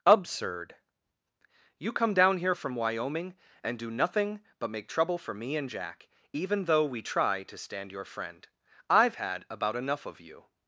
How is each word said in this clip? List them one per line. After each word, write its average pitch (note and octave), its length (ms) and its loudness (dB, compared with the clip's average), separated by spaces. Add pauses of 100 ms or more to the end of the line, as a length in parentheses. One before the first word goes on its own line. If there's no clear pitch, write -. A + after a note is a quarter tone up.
"Absurd. G2+ 680 4 (1000)
You G3 140 -4
come A3 220 0
down F#3 240 6
here F3+ 180 0
from C3 200 -6
Wyoming B2 600 -2 (280)
and A#2+ 140 -4
do A2+ 140 -6
nothing G#3 500 0 (180)
but A#2 100 -4
make A2 180 -8
trouble E3 300 0
for - 160 -8
me A#2 220 -6
and C#3+ 140 -4
Jack F#2 380 -10 (260)
even F#3 320 -2
though D#3 200 4
we B2+ 160 -4
try G2+ 420 0
to G2 140 -14
stand G2 340 -10
your G2 140 -8
friend. F2 420 -12 (420)
I've G#3+ 260 4
had F#2 340 -4
about G#2+ 260 -2
enough C3+ 300 -4
of F2 140 -10
you." D#2 260 -18 (240)